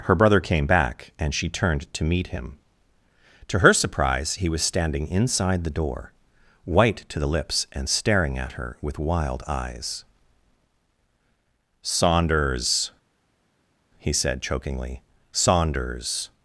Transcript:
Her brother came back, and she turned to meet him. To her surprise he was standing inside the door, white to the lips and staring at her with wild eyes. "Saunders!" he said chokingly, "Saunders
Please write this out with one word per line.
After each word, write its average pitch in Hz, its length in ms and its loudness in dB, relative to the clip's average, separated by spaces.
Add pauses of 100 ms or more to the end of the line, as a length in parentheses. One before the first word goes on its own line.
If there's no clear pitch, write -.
Her 95 100 6
brother 104 240 6
came 80 260 2
back, 73 540 0
and 73 140 0
she - 140 -4
turned 82 460 -2
to - 100 -4
meet 85 240 0
him. 62 300 -12 (920)
To - 100 0
her 175 140 8
surprise 69 600 0
he 90 140 -2
was 80 140 -2
standing 76 440 0
inside 92 560 0
the 80 140 -4
door, 73 360 -4 (500)
white 95 460 2
to - 100 -6
the 71 80 0
lips - 440 -2
and 67 160 -6
staring 87 500 0
at 64 160 -8
her 60 280 -10
with 73 180 -6
wild 76 460 -2
eyes. 62 600 -8 (1800)
"Saunders!" 80 1120 0 (1080)
he - 120 -4
said 65 300 -2
chokingly, 65 600 -6 (300)
"Saunders 67 1000 0 (140)